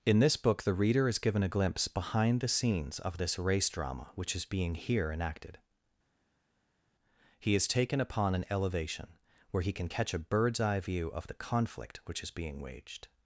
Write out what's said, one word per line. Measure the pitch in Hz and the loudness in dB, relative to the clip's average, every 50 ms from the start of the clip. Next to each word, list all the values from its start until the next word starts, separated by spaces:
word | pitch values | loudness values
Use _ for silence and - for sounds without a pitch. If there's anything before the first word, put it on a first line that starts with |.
| _ | _
In | 117 107 107 | 6 6 8
this | 127 156 - | 6 6 4
book | - - 123 104 - - | 4 2 2 2 2 0
the | 107 95 | 0 2
reader | 92 104 107 117 135 135 | 4 4 4 4 4 2
is | 127 110 - | 2 0 0
given | - 117 98 104 98 | 0 2 2 2 0
a | |
glimpse | 92 - 101 95 90 - - - - | 2 2 2 2 2 2 -2 -4 -2
behind | _ 95 90 - - 110 110 117 120 123 | _ -4 -4 0 2 2 4 4 4 2
the | 127 | 0
scenes | 120 - - - 120 104 87 73 65 - - | 0 0 2 2 2 2 0 -2 -4 -8 -6
of | - 95 82 87 | -6 -6 -4 -2
this | 90 - - | -2 -2 -2
race | - 87 95 95 98 - - | 0 2 2 2 2 2 0
drama | - 87 76 65 67 64 67 - - | 0 -2 -4 -4 -6 -8 -10 -12 -8
which | - 90 - - | -6 -6 -4 -4
is | 87 - | -6 -4
being | _ - 92 90 85 85 | _ -2 -2 0 -2 -2
here | 85 - - 120 110 82 78 | -4 -2 -2 0 0 0 -2
enacted, | 78 80 82 80 80 - - 80 - - _ _ _ _ _ _ _ _ _ _ _ _ _ _ _ _ _ _ _ _ _ _ _ _ _ _ _ _ _ _ _ _ _ _ _ _ | -2 -4 -4 -4 -6 -8 -14 -16 -18 -18 _ _ _ _ _ _ _ _ _ _ _ _ _ _ _ _ _ _ _ _ _ _ _ _ _ _ _ _ _ _ _ _ _ _ _ _
he | - 110 104 | 0 2 4
is | 98 - | 4 4
taken | - - 123 127 - 139 139 | 2 2 0 0 2 0 -2
upon | 127 - - 110 101 98 92 | -2 0 0 0 2 2 2
an | 92 90 - | 0 0 -2
elevation | 101 98 98 92 87 85 80 80 - - 76 - - _ _ _ _ _ _ _ | -2 0 0 0 0 -2 -4 -4 -6 -10 -10 -16 -18 _ _ _ _ _ _ _
where | - 95 | -2 -2
he | 85 101 | 0 0
can | 98 - 90 | -2 -2 -6
catch | 85 - - 117 - | -4 -2 -2 -2 -2
a | - 85 | -2 -6
bird's | 78 _ 104 107 113 120 113 - | -2 _ 0 2 2 2 2 0
eye | 113 104 101 98 | 0 0 0 0
view | 92 - 90 87 82 80 | -2 -2 -4 -2 -4 -4
of | - - - - | -6 -8 -8 -8
the | - | -12
conflict | _ - - 120 117 117 - - - - - - - _ | _ -6 -2 0 0 0 0 -4 -12 -14 -12 -14 -16 _
which | - - - | -10 -10 -8
is | - - | -10 -8
being | - - 82 78 69 71 | -8 -8 -8 -8 -8 -10
waged. | 69 64 64 - - - - - - _ _ _ _ | -10 -10 -12 -14 -16 -16 -16 -16 -18 _ _ _ _